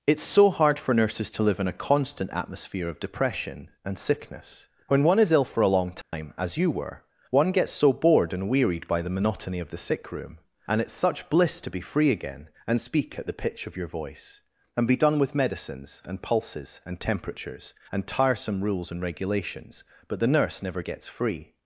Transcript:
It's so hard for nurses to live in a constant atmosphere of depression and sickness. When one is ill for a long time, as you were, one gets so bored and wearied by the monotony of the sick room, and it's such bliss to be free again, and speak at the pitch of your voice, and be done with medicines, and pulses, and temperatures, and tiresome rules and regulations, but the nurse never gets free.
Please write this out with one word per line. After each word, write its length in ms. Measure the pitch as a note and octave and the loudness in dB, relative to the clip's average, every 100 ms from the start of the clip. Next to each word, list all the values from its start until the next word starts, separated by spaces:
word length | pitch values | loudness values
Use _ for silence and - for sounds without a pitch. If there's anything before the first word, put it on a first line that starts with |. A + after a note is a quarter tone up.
| - | 2
It's 160 | D3 | 0
so 260 | - - G3+ | 4 6 6
hard 300 | E3+ D3+ D3 | 6 4 4
for 160 | - | 2
nurses 340 | A#2 A2 - G#2+ | 4 4 2 -2
to 140 | - | 2
live 160 | G#2+ F#2+ | 2 2
in 80 | F#2 | -2
a 120 | - | -4
constant 520 | - C#3+ C3+ - F#2+ | 0 2 2 -4 -4
atmosphere 580 | F2 - F2+ - F#2+ E2+ | -4 -4 -6 -6 -4 -4
of 100 | D#2+ | -6
depression 680 | - - C3 - - C#2+ D2 _ | -8 -2 -2 -2 -8 -10 -16 _
and 140 | F#2+ - | -8 -2
sickness. 680 | - C#3+ - C2+ - - - _ _ | 2 0 -2 -12 -10 -12 -14 _ _
When 160 | C#3 | 4
one 160 | D3 G3+ | 4 4
is 120 | G3 | 6
ill 120 | D#3 | 4
for 180 | C3 - | 2 2
a 60 | G2+ | 4
long 260 | F#2+ F2+ | 4 0
time, 400 | F2+ - D#2+ D#2 - | -6 -8 -8 -8 -4
as 180 | F2+ D3+ | -4 0
you 140 | F3+ | 0
were, 340 | F#2+ C#2+ - _ _ _ | 0 -6 -10 _ _ _
one 220 | C3 E3+ | 2 4
gets 200 | F#3 - | 2 2
so 220 | - C#3+ | 4 4
bored 400 | B2+ E3 C#3+ E2+ | 6 6 6 4
and 160 | F#2 F#2+ | -2 0
wearied 380 | C3+ A2+ E2+ - | 2 2 0 0
by 160 | E2+ | -2
the 80 | E2+ | 0
monotony 480 | F#2 G#2+ G2+ - F2+ | 0 0 -2 -6 -6
of 100 | D#2+ | -4
the 80 | E2+ | -4
sick 340 | - - - | -2 -2 -4
room, 280 | D#2 C#2 D2+ _ _ - | -10 -10 -16 _ _ -2
and 140 | A2 | -2
it's 100 | A2 | 0
such 380 | - F3+ D3 - | 2 0 0 0
bliss 320 | D#3+ F3 - | 2 4 2
to 80 | - | -2
be 120 | F#2 | -8
free 280 | - D3 D3+ | -4 2 2
again, 400 | A2 C#2+ C2+ D2+ _ | 2 -4 -10 -16 _
and 160 | - A#2+ | -2 0
speak 400 | - D#3+ - - | 2 0 -2 -6
at 80 | - | -8
the 60 | |
pitch 340 | - - - - | -4 -4 -4 -10
of 80 | |
your 140 | F#2 F2 | -8 -6
voice, 520 | E2 D2 D2 - - _ _ _ - | -6 -8 -10 -14 -14 _ _ _ -2
and 100 | A#2 | 2
be 80 | |
done 240 | B2+ D3+ D3+ | 4 4 4
with 160 | C#3 | 0
medicines, 680 | C#3+ B2+ F#2 - C2+ C#2 - | 0 -2 -2 -6 -8 -10 -12
and 180 | - F#2+ | -10 -10
pulses, 560 | - A2+ - D2+ C2+ - | -2 -2 0 -8 -8 -10
and 160 | E2+ F2+ | -10 -6
temperatures, 720 | - G2 - - C#2+ B1+ - - - | -4 -4 -6 -10 -12 -12 -14 -16 -8
and 160 | G2+ G2 | -6 -4
tiresome 560 | - C3+ A#2+ - G2 | 0 0 0 -2 -2
rules 300 | G2+ F#2+ F2 | -2 -2 -4
and 100 | F2 | -4
regulations, 800 | F2+ E2 F#2+ G#2 - - - - - _ _ | -6 -4 -2 -2 -2 -12 -12 -16 -16 _ _
but 140 | G2 | 0
the 80 | A#2 | 2
nurse 340 | D3+ F#2+ - | 4 2 -2
never 180 | F#2+ F2 | -4 -4
gets 300 | F2 E2 - | -6 -8 -10
free. 460 | - A#2+ D#2+ D#2 _ | -4 -2 -2 -10 _